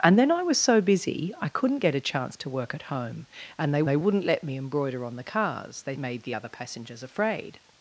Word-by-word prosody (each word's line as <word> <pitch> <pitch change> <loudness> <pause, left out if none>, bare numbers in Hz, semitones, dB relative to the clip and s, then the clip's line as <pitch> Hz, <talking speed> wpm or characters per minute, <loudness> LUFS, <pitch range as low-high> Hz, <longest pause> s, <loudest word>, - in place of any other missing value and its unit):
And 170 +5 +9
then 265 +6 +7
I 340 +1 +3
was 325 -7 +3
so 235 -5 +7
busy 185 -2 +1
I - - -1
couldn't 260 - 0
get 175 - +3
a 140 - -1
chance 135 -1 -2
to - - -8
work 130 -2 -4
at 145 - -9
home, 140 0 -7 0.3
and 150 -3 0
they 145 +1 +3
they 140 +1 +3
wouldn't 200 +4 +2
let - - +2
me 135 -4 -6
embroider 135 -1 -3
on 120 0 -9
the 125 - -10
cars; 210 +2 -3
they 135 - -6
made 120 -4 -6
the 125 - -5
other 115 +2 -7
passengers 120 0 -11
afraid. 205 +12 -3
145 Hz, 240 wpm, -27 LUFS, 130-200 Hz, 0.3 s, And